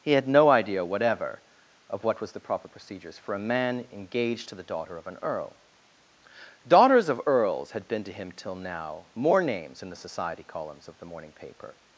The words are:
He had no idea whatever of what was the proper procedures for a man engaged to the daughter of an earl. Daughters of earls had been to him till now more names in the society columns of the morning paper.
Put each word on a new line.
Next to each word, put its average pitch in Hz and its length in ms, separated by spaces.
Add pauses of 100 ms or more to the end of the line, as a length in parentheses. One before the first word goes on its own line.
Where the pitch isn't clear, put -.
He 147 120
had 135 140
no 147 220
idea 101 340
whatever 98 600 (460)
of 101 140
what 110 160
was 107 120
the - 80
proper - 280
procedures 90 520
for 107 160
a 98 40
man 123 540
engaged 117 560
to 107 60
the 92 80
daughter 87 340
of 80 80
an 92 160
earl. 113 340 (1120)
Daughters 226 400
of 131 180
earls 101 460
had 101 160
been 107 180
to 95 80
him 92 180
till 92 240
now 87 580
more 165 280
names 90 420
in 95 60
the 87 60
society 87 480
columns 76 440
of 82 120
the 90 60
morning 80 280
paper. - 420 (220)